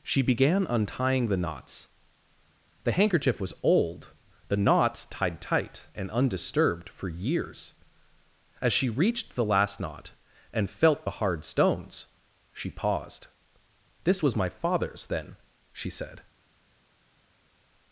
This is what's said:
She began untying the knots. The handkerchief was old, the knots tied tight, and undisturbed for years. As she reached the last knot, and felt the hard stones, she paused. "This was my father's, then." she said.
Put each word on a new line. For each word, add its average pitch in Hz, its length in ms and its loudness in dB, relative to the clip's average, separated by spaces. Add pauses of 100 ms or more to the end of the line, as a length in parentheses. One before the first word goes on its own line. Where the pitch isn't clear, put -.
She - 180 2
began 135 460 4
untying 127 600 0
the 101 100 2
knots. 80 500 -4 (960)
The 120 80 2
handkerchief 160 480 2
was 92 220 -4
old, 107 520 0 (340)
the 101 100 0
knots 120 480 2
tied 87 360 -4
tight, - 520 -4
and 92 160 -4
undisturbed 110 800 0
for - 180 -8
years. 92 680 -4 (840)
As 123 120 2
she 131 160 0
reached 175 460 0
the 120 100 0
last 101 360 2
knot, 76 320 -8 (400)
and 104 180 0
felt - 360 2
the - 140 -6
hard 90 260 0
stones, - 640 0 (440)
she - 180 -8
paused. - 580 -4 (760)
"This 185 200 2
was 127 140 2
my 92 140 2
father's, - 580 -4
then." 80 300 -6 (380)
she - 140 -6
said. - 320 -8 (1700)